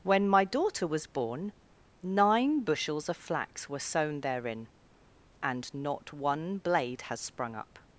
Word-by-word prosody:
When 195 +1 +5
my 195 -1 +8
daughter 265 - 0
was 155 -1 -2
born 155 - -4 0.5
nine 215 +10 +5
bushels 150 -3 0
of 175 -2 -2
flax 165 -3 -4
were 140 -1 -5
sown 150 -3 0
therein, 120 -4 -4 0.7
and 125 -1 -2
not 145 +1 -5
one 150 +7 -1
blade 170 -9 0
has 115 - -4
sprung 120 -3 -5
up. 105 - -12
155 Hz, 145 wpm, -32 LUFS, 135-195 Hz, 0.7 s, my